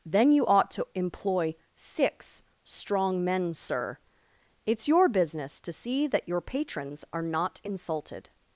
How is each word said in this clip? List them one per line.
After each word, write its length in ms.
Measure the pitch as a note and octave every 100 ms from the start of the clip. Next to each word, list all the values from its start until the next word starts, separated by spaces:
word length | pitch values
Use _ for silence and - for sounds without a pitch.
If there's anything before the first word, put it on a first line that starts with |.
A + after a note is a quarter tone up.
"Then 260 | D#3+ F#3 C4+
you 140 | D4 F3+
ought 240 | G3 -
to 160 | - -
employ 600 | F#3 F3+ - G3+ F#3 D#3+ D#3+ _
six 680 | - - - C#4 _ - - _ _
strong 600 | - - - G3 F#3+ F#3
men, 300 | F3+ F#3 F3
sir. 460 | E3 - C3 G#2+ - _ _ _ _ _ _
It's 220 | - A3+ -
your 220 | E4 F#4
business 500 | G3 E3 D#3 C#3 -
to 120 | -
see 340 | - A#3 C4 D4
that 200 | G#3+ -
your 140 | F3
patrons 640 | - C#4 D4+ - C#3 D3 -
are 100 | E3
not 360 | E3 D#3+ F3+ -
insulted." 640 | - F#3+ - D#3 - - - _ _